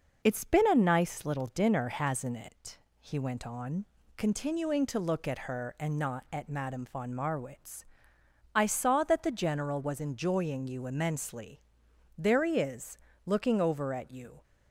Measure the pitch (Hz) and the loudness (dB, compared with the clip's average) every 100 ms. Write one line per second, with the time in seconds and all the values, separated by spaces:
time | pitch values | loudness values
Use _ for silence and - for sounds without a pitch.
0 | _ _ 220 - - 339 440 302 180 170 | _ _ 0 2 4 6 8 6 6 6
1 | 175 - 147 143 127 - 214 185 120 - | 4 -2 -4 -2 -2 2 2 4 0 -2
2 | 143 131 127 120 - _ - - _ _ | -2 -2 -4 -6 -10 _ -20 -20 _ _
3 | - 147 135 123 120 120 123 170 208 _ | -8 -4 -4 -6 -8 -8 -6 -6 -6 _
4 | _ - 214 202 285 330 320 294 269 233 | _ -2 0 0 -2 -2 0 0 0 0
5 | 170 160 151 127 - 123 123 - 151 151 | 0 0 -2 -6 -6 -6 -6 -6 -4 -2
6 | 147 127 - 147 139 143 135 127 123 135 | -2 -4 -8 -10 -6 -6 -4 -6 -8 -8
7 | 123 127 147 156 127 135 - - - _ | -6 -4 -4 -4 -6 -14 -18 -18 -18 _
8 | - _ _ _ _ 214 214 - 254 269 | -20 _ _ _ _ 2 2 2 4 2
9 | 311 330 330 233 170 147 143 143 143 139 | 4 2 2 0 -2 0 -2 -2 -2 -4
10 | 147 120 175 185 165 131 131 127 127 139 | -4 -2 0 0 0 -2 -4 -6 -4 -2
11 | 165 151 - 120 104 139 _ _ _ _ | 0 -2 -6 -10 -14 -18 _ _ _ _
12 | _ - 185 254 330 294 139 120 - - | _ -2 2 4 4 2 0 -4 -14 -18
13 | - _ - 208 254 220 170 147 139 127 | -20 _ -2 0 2 4 4 2 -2 -4
14 | - 131 117 - _ _ _ | -6 -14 -16 -20 _ _ _